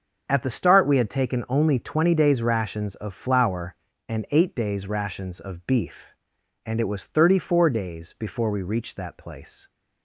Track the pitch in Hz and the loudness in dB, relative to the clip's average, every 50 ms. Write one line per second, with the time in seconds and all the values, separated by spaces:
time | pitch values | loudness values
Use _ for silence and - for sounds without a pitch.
0 | _ _ _ _ _ - 135 135 - 131 - - - 180 190 196 156 139 143 131 | _ _ _ _ _ -2 -2 0 0 -2 -4 2 4 6 6 6 6 4 4 2
1 | 117 - - 135 131 123 - 120 - - 127 143 156 160 143 123 - - - 151 | 2 0 0 -2 -2 0 -2 -4 -2 0 0 2 2 2 2 0 -2 -2 -2 0
2 | 160 175 170 151 151 147 143 120 117 117 117 113 110 - - 107 104 101 - - | 2 2 4 4 4 4 4 2 2 0 2 0 0 -2 -4 -4 -4 -4 -4 -6
3 | - 104 95 - - 131 131 127 123 104 92 90 85 85 - _ _ _ _ _ | -8 -10 -10 -8 -2 0 2 2 2 2 0 -4 -6 -8 -10 _ _ _ _ _
4 | _ - 113 110 101 - 143 151 185 - _ - 110 104 101 101 95 95 104 104 | _ -6 -4 -4 -4 2 2 2 2 2 _ -4 -2 -2 -2 -4 -4 -4 -4 -4
5 | 104 98 - - 95 92 90 - - 98 90 85 _ - 131 123 87 76 - - | -4 -6 -6 -6 -8 -6 -8 -8 -8 -8 -10 -8 _ 0 0 0 0 -2 -10 -18
6 | - - _ _ _ _ _ _ _ _ _ _ _ 113 113 113 113 95 104 98 | -20 -20 _ _ _ _ _ _ _ _ _ _ _ -4 -2 -2 -2 -2 -2 -4
7 | - - _ 156 160 175 190 185 - - 175 170 175 156 123 110 95 90 82 82 | -6 -2 _ 4 6 6 4 2 2 0 2 4 4 2 2 0 -4 -4 -8 -10
8 | 82 - - _ 107 101 - - 117 110 104 101 92 87 107 117 113 - - - | -12 -14 -8 _ -6 -6 -2 -2 -2 0 0 -2 -2 -2 -2 -4 -4 -6 -10 -8
9 | 92 82 - - - 85 78 67 - - - - - _ _ _ _ _ _ _ | -10 -10 -10 -14 -14 -14 -14 -12 -14 -14 -14 -16 -16 _ _ _ _ _ _ _